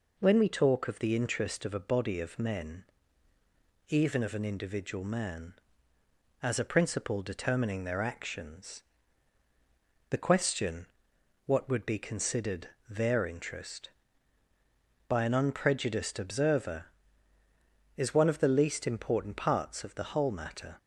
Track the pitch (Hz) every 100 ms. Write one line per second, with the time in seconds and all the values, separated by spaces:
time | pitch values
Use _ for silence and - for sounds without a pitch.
0 | _ _ 190 220 208 - 139 127 - -
1 | 110 113 120 - 101 - 104 98 92 127
2 | 117 90 85 - 113 101 78 85 - _
3 | _ _ _ _ _ _ _ _ _ 151
4 | 151 127 107 107 107 98 98 101 92 98
5 | 98 117 104 82 85 - _ _ _ _
6 | _ _ _ _ 127 117 117 165 170 -
7 | - 101 92 95 - 127 113 95 90 92
8 | 113 - - - 78 85 - - _ _
9 | _ _ _ _ _ _ _ _ _ _
10 | _ 135 - 185 - - 95 85 87 _
11 | _ _ _ _ - 135 - 123 - 107
12 | - 107 - 123 107 90 - _ - 104
13 | 113 120 87 87 - 87 - - - _
14 | _ _ _ _ _ _ _ _ _ _
15 | _ 120 117 127 139 - 147 135 120 104
16 | - - 92 107 151 143 92 80 - _
17 | _ _ _ _ _ _ _ _ _ -
18 | 131 156 160 151 139 131 151 - - 113
19 | - 113 101 98 - 120 76 - 104 -
20 | 98 151 139 92 80 - 82 80